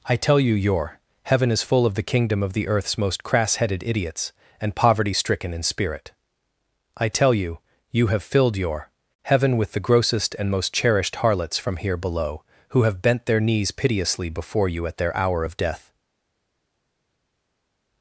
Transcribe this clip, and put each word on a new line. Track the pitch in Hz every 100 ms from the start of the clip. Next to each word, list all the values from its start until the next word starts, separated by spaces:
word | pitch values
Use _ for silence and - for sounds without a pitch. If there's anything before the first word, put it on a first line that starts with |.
I | -
tell | 120 - 143
you | 127
your | 107 101 92 76 - _ _
Heaven | - 131 127
is | 110
full | - 131
of | 120
the | 101
kingdom | - 123 117 104
of | 98
the | 101 95
earth's | 104 - -
most | 101 -
crass | - 123 110 -
headed | 113 92
idiots | 113 110 85 - - _ _ _
and | 107
poverty | - 120 110 104
stricken | 92 - 104 90
in | 85
spirit! | 80 - 92 76 - _ _ _ _ _ _ _ _ -
I | 113
tell | - 139
you, | 113 87 82 _ _ _
you | 117 117
have | 101
filled | - 139 127 98
your | 87 76 - _ _ _
Heaven | - 123 131 120
with | 107
the | 101
grossest | 92 120 - 110 - -
and | 101
most | 95 -
cherished | - 120 104 - -
harlots | 113 98 82 -
from | - 87
here | 98 90
below, | 92 82 76 78 _ _ _
who | 131
have | 113 92
bent | 120 120 -
their | 110
knees | 110 110 98
piteously | - - 104 87 - 87
before | 80 - 110 95
you | 85 82
at | -
their | 87
hour | - 92 87
of | 80 -
death! | 87 - _ _ _ _ _ _ _ _ _ _ _ _ _ _ _ _ _ _ _ _ _ _